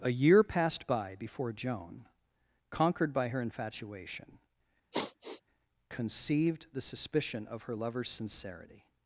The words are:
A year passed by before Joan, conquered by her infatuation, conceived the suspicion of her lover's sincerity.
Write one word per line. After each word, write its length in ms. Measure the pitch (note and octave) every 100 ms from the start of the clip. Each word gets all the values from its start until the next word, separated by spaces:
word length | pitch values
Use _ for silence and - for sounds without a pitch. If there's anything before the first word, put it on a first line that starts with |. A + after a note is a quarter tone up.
A 60 | B2+
year 320 | B2 C#3+ G3
passed 460 | G#3+ F3+ E3 - -
by 260 | A#2+ F#2+
before 400 | G2 A#2 - B2
Joan, 540 | G#2+ B2+ A2 E2+ A#2 - _ _ _ _ _ _
conquered 420 | - D#3+ F3+ D#3
by 140 | C3+ B2
her 120 | B2+
infatuation, 1000 | A#2 - A2 - G#2+ G2+ F2 - - - _ _ _ _ _ - - - - - _ _ _ _ _
conceived 800 | - A2+ - - D3+ E3 D#3+ -
the 80 | C3+
suspicion 640 | - B2+ - D#3 - A2+ G#2
of 160 | A2
her 120 | -
lover's 360 | A2 A2+ A#2+ A#2+
sincerity. 800 | - A2 - G2 E2+ E2+ - _ _